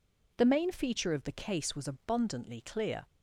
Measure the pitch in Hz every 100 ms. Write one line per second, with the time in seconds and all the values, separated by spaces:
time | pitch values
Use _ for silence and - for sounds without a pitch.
0 | _ _ _ - 240 285 359 - 269 226
1 | 185 151 - - - 180 - 147 135 135
2 | - 233 226 123 110 117 - 220 208 110
3 | - _